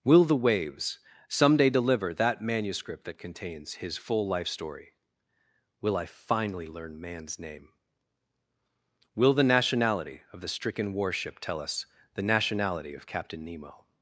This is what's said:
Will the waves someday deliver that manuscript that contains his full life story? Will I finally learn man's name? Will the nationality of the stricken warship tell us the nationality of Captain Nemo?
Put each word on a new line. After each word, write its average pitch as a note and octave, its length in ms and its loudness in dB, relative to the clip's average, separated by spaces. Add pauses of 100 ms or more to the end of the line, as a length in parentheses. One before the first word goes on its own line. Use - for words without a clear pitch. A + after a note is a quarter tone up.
Will E3 200 10
the D3+ 120 4
waves G2+ 600 0 (300)
someday C#3+ 420 6
deliver B2 420 2
that A2 300 0
manuscript G#2 600 -4
that E2+ 160 -10
contains E2 560 -10
his E2+ 220 -8
full G#2+ 300 -2
life F2+ 220 -2
story? C#2+ 460 -10 (880)
Will G#2 160 0
I E2+ 80 -4
finally G2+ 640 -2
learn D#2+ 340 -12
man's E2 360 -10
name? D2+ 360 -14 (1400)
Will C3 180 4
the C#3+ 80 4
nationality A#2 800 2 (100)
of F#2 80 -16
the F2+ 80 -8
stricken G#2 460 -4
warship F#2+ 460 -4
tell E2 200 -6
us - 280 -10 (260)
the G2+ 80 -6
nationality G2+ 720 -2
of C#2 140 -18
Captain E2 360 -8
Nemo? D#2 420 -14 (160)